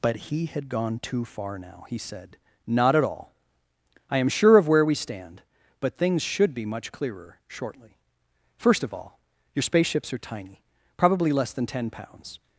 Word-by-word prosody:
But 115 Hz, -1 st, +1 dB
he 155 Hz, +9 st, -5 dB
had 145 Hz, -3 st, -7 dB
gone 115 Hz, -2 st, -4 dB
too 125 Hz, -1 st, -5 dB
far 100 Hz, -3 st, -9 dB
now. 90 Hz, +1 st, -17 dB
He 120 Hz, -, -6 dB
said, 110 Hz, -1 st, -12 dB, 0.3 s
"Not 120 Hz, +4 st, +4 dB
at 155 Hz, -, +5 dB
all. -, -, -6 dB, 0.8 s
I 135 Hz, -, 0 dB
am 130 Hz, 0 st, +2 dB
sure 215 Hz, +8 st, +9 dB
of 195 Hz, -7 st, +5 dB
where 155 Hz, 0 st, +6 dB
we 150 Hz, -1 st, +2 dB
stand, 95 Hz, -7 st, -9 dB, 0.4 s
but 135 Hz, -, -4 dB
things 175 Hz, -2 st, +1 dB
should 200 Hz, -1 st, +1 dB
be 115 Hz, -3 st, -7 dB
much 110 Hz, +2 st, -7 dB
clearer, 95 Hz, -, -9 dB
shortly. -, -, -12 dB, 0.6 s
First -, -, +4 dB
of -, -, -6 dB
all, -, -, -14 dB, 0.3 s
your -, -, -1 dB
spaceships 165 Hz, -3 st, +1 dB
are 130 Hz, -, -4 dB
tiny. 95 Hz, -5 st, -13 dB, 0.4 s
Probably 175 Hz, -3 st, +4 dB
less 135 Hz, -5 st, 0 dB
than 125 Hz, -, -3 dB
ten 120 Hz, -1 st, -5 dB
pounds." -, -, -16 dB
125 Hz, 180 wpm, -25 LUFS, 110-155 Hz, 0.8 s, sure